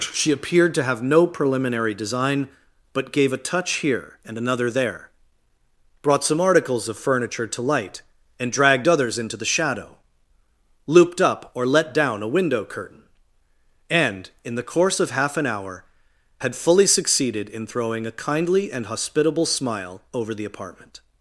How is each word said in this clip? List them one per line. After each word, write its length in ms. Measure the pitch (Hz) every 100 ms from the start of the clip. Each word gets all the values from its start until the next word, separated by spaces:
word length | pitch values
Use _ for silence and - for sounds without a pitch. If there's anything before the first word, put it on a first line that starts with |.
| -
She 180 | - 156
appeared 420 | 135 - 170 170
to 80 | 160
have 200 | 127 120
no 240 | 127 156 175
preliminary 640 | - 143 131 131 117 113
design, 560 | 101 104 123 135 139 135 _ _ _ _
but 200 | 135 135
gave 200 | 147 135
a 40 | 127
touch 380 | - 175 180 -
here 360 | 151 110 73 -
and 140 | - 113
another 320 | 120 127 120
there; 400 | 117 120 85 - _ _ _ _ _ _ _ _ _
brought 200 | 147 139
some 180 | - 156
articles 480 | 185 170 - 123 107
of 80 | 107
furniture 520 | - 127 113 - 110
to 140 | -
light 400 | 123 147 95 - _ _ _ _
and 140 | 123
dragged 340 | 117 139 135 135
others 320 | 165 120 110
into 180 | 113 107
the 80 |
shadow; 540 | 110 - 156 110 - - _ _ _ _ _ _ _ _ -
looped 340 | 170 170 175
up 300 | 175 185 -
or 140 | 127 127
let 260 | 147 160
down 300 | 135 143 104
a 60 | 107
window 360 | 160 180 120
curtain; 380 | 92 - 95 - _ _ _ _ _ _ _ _ _
and, 400 | 165 135 98 - _
in 100 | 127
the 80 | 120
course 360 | 120 165 190 190
of 100 | 165
half 260 | 120 139
an 120 | 160 139
hour, 360 | 107 95 92 _ _ _ _ _ _
had 140 | 127
fully 300 | - - 180
succeeded 640 | 196 - - - 131 107 101
in 160 | 110
throwing 400 | 110 123 117 113
a 140 | 113 -
kindly 520 | - 151 170 190 196
and 140 | 127
hospitable 640 | 104 110 - 151 156 151 160
smile 560 | - 131 107 90 95 _
over 220 | 127 110
the 100 | 107
apartment. 560 | 104 - 95 - - - _ _